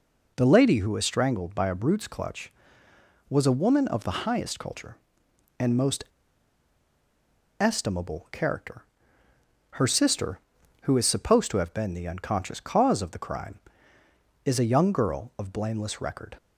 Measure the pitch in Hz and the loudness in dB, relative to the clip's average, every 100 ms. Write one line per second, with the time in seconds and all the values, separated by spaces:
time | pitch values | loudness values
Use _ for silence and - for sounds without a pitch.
0 | _ _ _ - 127 196 269 123 104 101 | _ _ _ 2 6 8 8 4 0 -2
1 | - - 131 110 87 101 95 90 123 214 | -2 0 0 0 -4 -2 -2 0 0 0
2 | - - 90 - - _ _ _ _ - | -4 -8 -8 -10 -16 _ _ _ _ -20
3 | _ _ _ 139 135 127 202 285 269 113 | _ _ _ 2 4 2 4 2 2 -2
4 | - - - 240 - - - - - 120 | -2 -4 -4 -4 -4 -10 -10 -12 -16 -20
5 | _ _ _ _ _ _ 123 120 135 - | _ _ _ _ _ _ 0 2 2 -2
6 | - _ _ _ _ _ _ _ _ _ | -10 _ _ _ _ _ _ _ _ _
7 | _ _ _ _ _ _ 214 - - 90 | _ _ _ _ _ _ 0 2 -2 -4
8 | 87 78 - - 160 - - - _ _ | -6 -10 -10 -4 -2 -2 -10 -18 _ _
9 | _ _ _ _ _ _ _ - 131 - | _ _ _ _ _ _ _ 0 0 2
10 | 285 - - - _ _ _ _ - 131 | 2 0 -4 -8 _ _ _ _ 0 2
11 | - 101 - 233 - 107 85 - 107 87 | 2 -2 4 2 4 -2 -2 -4 -6 -6
12 | 85 87 - 101 - - - 190 262 120 | -8 -10 -2 -2 -2 -12 0 2 4 2
13 | 87 - - - - - _ _ _ _ | -4 -8 -8 -8 -8 -16 _ _ _ _
14 | _ _ _ _ - 127 117 127 190 185 | _ _ _ _ -2 2 4 4 4 2
15 | 101 69 117 - 95 104 107 107 104 - | 0 -2 -8 -10 -8 -4 -4 -4 -6 -6
16 | - - - - _ | -8 -10 -16 -18 _